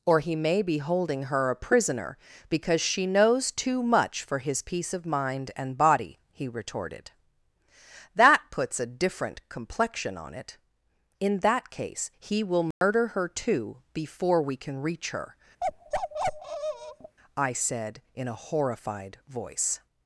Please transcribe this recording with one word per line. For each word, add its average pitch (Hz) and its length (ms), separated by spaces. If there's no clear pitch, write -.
"Or 165 140
he 160 160
may 160 280
be 170 160
holding 151 460
her 135 260
a 123 60
prisoner - 640
because 165 320
she - 260
knows 220 460
too 254 320
much 226 400
for 139 140
his 131 240
peace 175 320
of 175 120
mind 135 520
and 131 180
body," 135 440
he 135 160
retorted. 104 640
"That 269 340
puts - 300
a 123 60
different 123 640
complexion 120 680
on 78 180
it." - 240
"In 202 200
that 226 300
case - 480
he 214 260
will 175 200
murder 208 440
her, 180 200
too, 117 540
before 165 500
we 139 140
can 135 240
reach 160 300
her," - 260
I 135 140
said 113 500
in 131 100
a 117 80
horrified 107 840
voice. 113 540